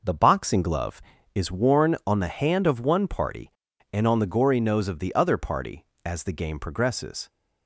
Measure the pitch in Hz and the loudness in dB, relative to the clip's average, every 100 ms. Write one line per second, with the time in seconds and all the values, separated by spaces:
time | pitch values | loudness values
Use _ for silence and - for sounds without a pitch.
0 | - 80 120 190 - 104 87 76 55 - | -4 4 4 4 0 0 0 -2 -4 -8
1 | - _ _ 101 85 90 123 143 156 165 | -20 _ _ -4 -4 0 4 4 4 0
2 | - 104 85 - 143 185 175 120 127 175 | 0 0 0 -2 0 2 0 0 0 0
3 | 202 - 69 - 58 _ _ _ _ 104 | 0 -4 -6 -6 -16 _ _ _ _ 0
4 | 113 117 101 110 135 127 110 107 98 80 | 2 2 2 2 4 4 2 0 -2 -4
5 | 92 - 175 110 - 71 58 - _ _ | -2 0 0 0 -2 -6 -6 -12 _ _
6 | 85 85 - 82 80 76 85 76 123 - | -8 -6 -6 -6 -6 -6 -8 -2 -2 -4
7 | 52 - - _ _ _ | -10 -12 -16 _ _ _